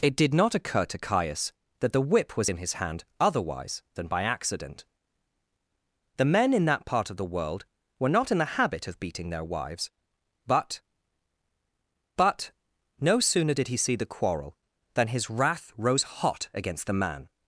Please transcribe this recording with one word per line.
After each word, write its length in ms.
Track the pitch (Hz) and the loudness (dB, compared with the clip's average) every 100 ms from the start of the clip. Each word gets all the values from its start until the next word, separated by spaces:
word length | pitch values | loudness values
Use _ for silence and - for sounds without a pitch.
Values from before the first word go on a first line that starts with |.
It 140 | 143 | 2
did 180 | 135 151 | 4 4
not 220 | 156 226 | 6 4
occur 300 | 202 - 107 | 2 0 0
to 120 | 87 - | 0 -4
Caius 560 | - 95 82 76 - _ _ _ | 0 0 0 -4 -8 _ _ _
that 140 | 123 | 2
the 80 | 135 | 2
whip 340 | 139 220 - | 4 4 2
was 140 | - 104 | 0 0
in 120 | 87 | 0
his 160 | 90 | -6
hand 280 | - 87 80 - _ | -4 -4 -6 -10 _
otherwise 640 | 190 143 82 65 67 - _ | 2 2 -2 -6 -8 -12 _
than 120 | - 85 | -10 -4
by 160 | 87 | 0
accident. 640 | 104 120 - 90 73 71 - _ _ _ _ _ _ _ _ _ _ _ _ - | 0 -2 -4 -6 -8 -14 -20 _ _ _ _ _ _ _ _ _ _ _ _ 0
The 80 | |
men 280 | 135 190 254 | 2 4 4
in 120 | 254 160 | 4 2
that 180 | 143 | 0
part 260 | - 120 104 | 0 -2 -2
of 60 | 95 | -6
the 80 | |
world 400 | 92 87 78 95 - _ _ _ | -4 -2 -4 -6 -10 _ _ _
were 100 | 131 | 2
not 220 | 196 262 | 2 2
in 80 | 185 | 0
the 200 | 156 - | 0 0
habit 280 | 226 78 - | 0 -2 -8
of 120 | - | -8
beating 300 | 90 87 87 | -8 -8 -6
their 160 | 82 | -6
wives, 460 | 80 82 69 85 - _ _ _ _ _ - | -4 -6 -6 -8 -10 _ _ _ _ _ 0
but 340 | 135 - - _ _ _ _ _ _ _ _ _ _ _ _ _ | 0 0 -14 _ _ _ _ _ _ _ _ _ _ _ _ _
but 360 | - 190 - - _ _ _ _ _ | 2 2 2 -12 _ _ _ _ _
no 200 | 147 233 | 2 4
sooner 320 | - 185 156 | 4 2 2
did 160 | 139 123 | 0 0
he 80 | 123 | -2
see 180 | - | -2
the 100 | 120 | -2
quarrel 520 | 117 - 104 80 71 _ _ _ _ | -4 -2 0 0 -6 _ _ _ _
than 140 | - 113 | -2 0
his 220 | 123 - | -2 -4
wrath 420 | 113 139 165 - - | 0 0 -2 -10 -2
rose 260 | 117 135 | 0 0
hot 460 | - - 165 - - | -2 -2 -2 -2 -8
against 340 | - 95 80 - | -6 -6 -6 -2
the 60 | |
man. 360 | 98 92 71 67 _ | 0 -2 -4 -14 _